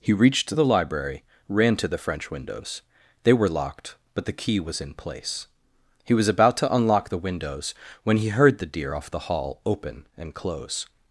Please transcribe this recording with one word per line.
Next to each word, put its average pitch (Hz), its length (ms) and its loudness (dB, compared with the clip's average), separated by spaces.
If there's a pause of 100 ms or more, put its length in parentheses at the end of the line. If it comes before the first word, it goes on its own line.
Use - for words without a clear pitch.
He 110 120 2
reached 127 420 4
the 151 100 2
library, 76 600 0 (260)
ran 110 260 4
to - 120 -4
the 80 100 -4
French - 340 -6
windows. - 500 -10 (420)
They 117 100 6
were 110 160 4
locked, 73 460 -6 (180)
but - 100 -4
the - 80 -6
key 104 260 -2
was 85 220 -4
in 71 140 -10
place. - 540 -12 (580)
He 123 80 2
was 110 140 4
about 110 300 6
to - 160 0
unlock 110 360 2
the 92 100 -6
windows 78 560 -6 (300)
when 110 140 4
he 110 100 0
heard 135 300 6
the 92 80 -4
deer 71 280 -6
off 76 160 -8
the 80 120 -6
hall 69 440 -4
open 76 400 -4 (120)
and 80 180 -12
close. - 520 -8 (240)